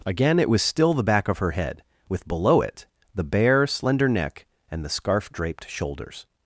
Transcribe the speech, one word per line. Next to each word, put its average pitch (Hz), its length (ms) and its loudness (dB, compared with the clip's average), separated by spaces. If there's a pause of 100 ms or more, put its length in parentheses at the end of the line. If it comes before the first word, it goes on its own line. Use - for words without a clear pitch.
Again 131 340 2
it 160 100 2
was 113 120 4
still 165 320 2
the 131 100 0
back 104 240 2
of 98 120 -2
her 90 120 0
head 76 320 -6 (260)
with - 180 -4
below 95 340 2
it - 240 -8 (280)
the 95 100 -4
bare, 120 440 2
slender 135 400 0
neck 87 380 -2 (240)
and 80 160 -6
the 73 40 -10
scarf - 420 -2
draped - 380 -8
shoulders. - 560 -8 (200)